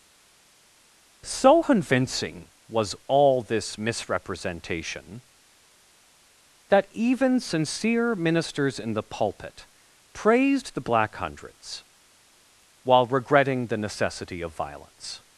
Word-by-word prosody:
So 280 +5 +6
convincing 130 - 0 0.2
was 110 -4 -2
all 135 -2 +5
this 105 -2 -4
misrepresentation 90 -6 -6 1.5
that 200 -1 +5
even 255 +3 +1
sincere 225 +9 -1
ministers 165 - -1
in 110 +1 -6
the 105 0 -3
pulpit - - -7 0.5
praised 260 +4 +2
the 155 - -5
Black 110 -5 0
Hundreds 80 -6 -11 1.0
while 125 -1 +6
regretting 135 0 +2
the 115 - -3
necessity 95 -3 -5
of 85 -1 -8
violence. - - -11
130 Hz, 90 wpm, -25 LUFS, -, 1.5 s, So